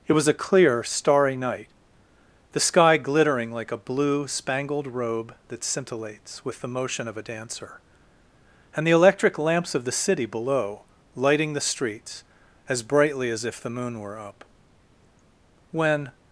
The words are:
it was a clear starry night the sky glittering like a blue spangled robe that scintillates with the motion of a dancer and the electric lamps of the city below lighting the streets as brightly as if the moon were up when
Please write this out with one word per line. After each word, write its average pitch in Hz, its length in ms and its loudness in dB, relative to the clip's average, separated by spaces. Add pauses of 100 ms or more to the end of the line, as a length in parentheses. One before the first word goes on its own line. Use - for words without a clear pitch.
it 160 60 4
was 151 160 4
a 147 60 4
clear 147 480 4
starry 143 540 2
night 120 320 -6 (840)
the - 80 -2
sky 165 380 6
glittering 135 540 2
like 117 180 -8
a 113 80 -4
blue 143 500 -2
spangled 139 600 -4
robe 117 480 -4 (120)
that - 160 -12
scintillates 110 800 -10
with - 160 -8
the - 60 -8
motion 127 400 -6
of 107 100 -10
a 104 60 -12
dancer - 580 -14 (920)
and 156 100 -2
the 165 60 4
electric 185 460 6
lamps 165 360 -2
of 123 120 -2
the 123 60 -2
city 151 340 0
below 113 600 -4 (300)
lighting 147 380 2
the 143 60 -4
streets - 640 -6 (460)
as 123 140 -2
brightly 139 460 2
as 113 140 -4
if 113 160 -6
the 117 120 -8
moon 120 280 -8
were 101 180 -10
up 101 260 -16 (1300)
when 151 400 0 (200)